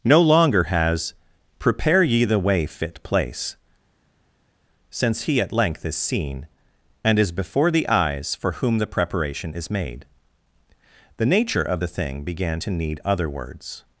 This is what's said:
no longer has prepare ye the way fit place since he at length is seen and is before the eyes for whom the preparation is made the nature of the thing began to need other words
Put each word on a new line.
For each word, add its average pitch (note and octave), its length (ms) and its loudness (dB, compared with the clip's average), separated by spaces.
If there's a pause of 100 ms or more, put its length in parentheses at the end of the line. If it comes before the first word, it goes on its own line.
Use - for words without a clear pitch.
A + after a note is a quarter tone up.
no C#3 160 6
longer D#3 460 4
has E2 480 0 (460)
prepare D#3+ 420 2
ye A#2+ 240 2
the G#2+ 140 2
way F#2 260 2
fit - 380 -8
place - 520 -4 (1400)
since A#2 320 -2
he C#3 180 0
at F#2+ 100 -2
length G2 360 0
is D#2+ 100 -4
seen C#2 500 -4 (560)
and A2 160 4
is F#2 140 2
before C3+ 380 0
the D#3+ 180 0
eyes D2+ 460 0
for F#2 180 -4
whom A2+ 240 -2
the G#2+ 100 0
preparation D#2+ 680 -4
is E2+ 180 -8
made C2+ 340 -6 (1120)
the A2+ 100 0
nature F3+ 380 2
of F2 160 -2
the E2+ 120 -4
thing C#2+ 340 -6
began E2 380 -4
to - 100 -6
need D#2+ 340 -4
other F2 240 0
words C2 540 -12 (180)